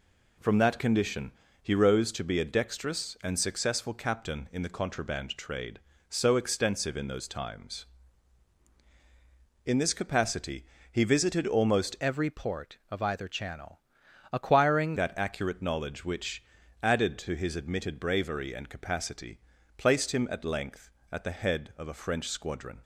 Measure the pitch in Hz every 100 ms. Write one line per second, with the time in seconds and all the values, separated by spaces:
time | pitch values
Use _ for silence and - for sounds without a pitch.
0 | _ _ _ _ - 107 113 117 123 107
1 | 101 - 65 _ _ _ - 101 101 107
2 | 113 - 85 87 76 110 117 - 143 160
3 | - - 92 90 98 - 120 120 - 113
4 | 120 113 - 73 67 90 87 - 92 -
5 | 76 69 67 - - 71 60 55 _ _
6 | _ - 120 123 120 - 110 98 80 69
7 | 69 65 - - 62 52 50 - - -
8 | - _ _ _ _ _ _ _ _ _
9 | _ _ _ _ _ _ - 127 160 -
10 | - 131 113 85 78 65 - - - -
11 | 151 143 175 170 - 110 110 101 95 -
12 | 135 139 151 - 117 82 73 - _ 101
13 | 104 98 95 - 98 80 73 - _ _
14 | _ - - 123 - 139 147 151 160 151
15 | 87 - 98 - 92 87 90 80 73 71
16 | 87 85 - - _ _ - - 110 117
17 | 104 71 - 82 90 80 73 95 87 71
18 | 85 95 87 73 67 62 69 - - 85
19 | - 71 62 - _ _ _ - 127 139
20 | - 131 120 - 82 76 69 - - _
21 | _ 85 90 85 98 80 73 - 78 76
22 | - 85 - - 80 69 62 -